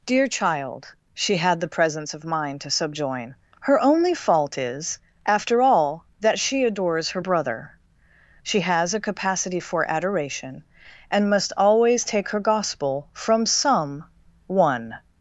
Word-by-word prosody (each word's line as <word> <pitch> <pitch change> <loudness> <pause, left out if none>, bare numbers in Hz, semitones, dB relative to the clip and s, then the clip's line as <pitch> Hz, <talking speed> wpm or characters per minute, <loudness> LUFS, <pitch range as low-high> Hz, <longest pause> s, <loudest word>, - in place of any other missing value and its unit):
"Dear 260 +2 +4
child," 155 - -3 0.2
she 205 - 0
had 175 0 +1
the 175 - -2
presence 155 -2 -1
of 155 - -17
mind 150 -4 -4
to 145 - -10
subjoin, 135 -5 -3 0.2
"her 280 +1 +3
only 330 +7 +4
fault 150 - +1
is 135 +4 -5 0.3
after 210 +4 +2
all 165 - +3 0.2
that 220 -2 +3
she 270 +3 +1
adores 180 -8 -1
her 185 - -5
brother. 170 -10 -2 0.7
She 210 - 0
has 175 0 +1
a 220 - -2
capacity 190 -3 -2
for 170 -1 -2
adoration 155 -5 -4 0.5
and 205 0 +2
must 200 -3 +1
always 230 +4 +5
take 210 -4 -2
her 210 - -2
gospel 145 -10 -1
from 225 0 +1
some 160 - +2 0.4
one." 135 -12 +1
175 Hz, 140 wpm, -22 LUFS, 150-210 Hz, 0.7 s, always